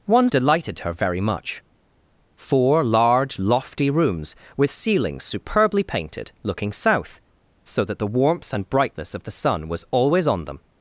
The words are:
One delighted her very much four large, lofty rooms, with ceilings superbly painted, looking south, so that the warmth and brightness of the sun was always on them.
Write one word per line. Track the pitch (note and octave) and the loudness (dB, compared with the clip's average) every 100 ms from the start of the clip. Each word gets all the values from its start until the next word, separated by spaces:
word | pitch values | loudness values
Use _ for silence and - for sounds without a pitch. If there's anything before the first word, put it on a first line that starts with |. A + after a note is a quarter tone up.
One | - A#3 B3 | 4 4 4
delighted | C#3 C3 E3 C3 D#2+ | 2 2 0 -2 -6
her | F2 | -6
very | E2+ F#2 F2+ | -2 -2 0
much | G#2 F#2 - - _ _ _ _ _ _ _ | -2 -2 -6 -14 _ _ _ _ _ _ _
four | _ - C3+ B2+ D#3 | _ 0 2 4 4
large, | B2+ A2 A#2 B2 C3+ - | 4 4 4 4 0 -2
lofty | G2 B2 - - C#3 | 2 2 0 -2 0
rooms, | D3 D3+ E2+ D2+ - - - | 2 0 0 -6 -10 -12 -2
with | C#3 | 0
ceilings | - A3+ G3 F#2 C2+ | 0 0 0 0 -4
superbly | - G2+ - G#3+ G#3+ G3+ | -4 -6 -2 0 2 0
painted, | F#3+ G2+ D#2 - - _ | -2 -4 -6 -10 -12 _
looking | G#2 - G#2 | -6 -4 -4
south, | - A3+ D#3+ D#2+ - _ _ _ _ | 0 0 0 -2 -16 _ _ _ _
so | - - | -4 -2
that | G2 G2 | -2 -2
the | G#2 | -2
warmth | A#2+ C#3 E3+ - | 2 2 0 -4
and | G#2+ F#2+ | -8 -2
brightness | C3+ C3 - - | 0 0 -4 -6
of | G2+ | -6
the | - | -6
sun | - D3 F#2 D#2 | -2 -2 -2 -4
was | E2 - | -6 -2
always | B2 C3+ F3 D3+ | 0 2 2 2
on | F#2+ | -2
them. | D2 C#2 _ _ | -4 -12 _ _